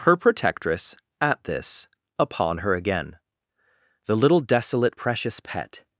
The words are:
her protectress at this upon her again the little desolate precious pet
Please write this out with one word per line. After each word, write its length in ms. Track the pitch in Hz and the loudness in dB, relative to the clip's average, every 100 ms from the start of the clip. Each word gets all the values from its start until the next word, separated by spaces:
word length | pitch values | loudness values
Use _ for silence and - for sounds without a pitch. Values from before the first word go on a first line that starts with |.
her 160 | - 175 | 4 4
protectress 760 | 240 220 98 - 85 82 - - _ _ | 2 2 -2 -2 -4 -2 -4 -10 _ _
at 220 | 147 131 | -2 -2
this 440 | - 69 - - - _ _ - | -4 -4 -2 -4 -4 _ _ -4
upon 420 | 147 - 85 82 | -4 0 -2 -2
her 140 | 101 | -2
again 460 | 90 95 92 73 76 _ _ _ _ _ _ _ _ - | -2 -2 -4 -6 -16 _ _ _ _ _ _ _ _ -2
the 80 | |
little 240 | 110 139 175 | 2 4 4
desolate 580 | 123 120 - 123 120 | 4 0 2 0 0
precious 460 | - 123 117 120 - | 0 -4 -4 -6 -8
pet 460 | - 90 55 - _ | -8 -10 -10 -16 _